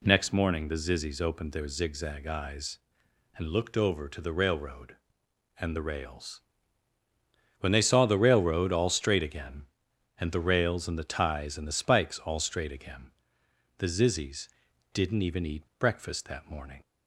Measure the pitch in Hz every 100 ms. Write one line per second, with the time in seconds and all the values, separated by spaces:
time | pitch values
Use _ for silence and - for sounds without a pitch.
0 | 98 95 - 98 98 80 78 80 82 87
1 | 76 71 82 80 78 76 73 71 85 73
2 | 80 73 76 78 71 71 73 - _ _
3 | _ _ _ - 80 90 113 113 104 78
4 | 73 - 85 80 95 80 71 67 - -
5 | _ _ _ _ _ - 85 80 76 73
6 | 69 69 - - _ _ _ _ _ _
7 | _ _ _ _ _ _ 95 110 104 127
8 | 123 101 120 120 85 82 92 87 90 -
9 | - 98 78 - 69 69 - _ _ _
10 | _ _ 87 87 85 90 85 87 85 82
11 | 80 - 82 76 73 80 76 - - 120
12 | 82 - - 80 - 90 76 69 - -
13 | 65 _ _ _ _ _ _ _ 92 85
14 | 120 82 69 71 - _ _ _ _ -
15 | 90 107 90 87 82 78 _ _ 123 -
16 | - - - - - 78 65 67 _ _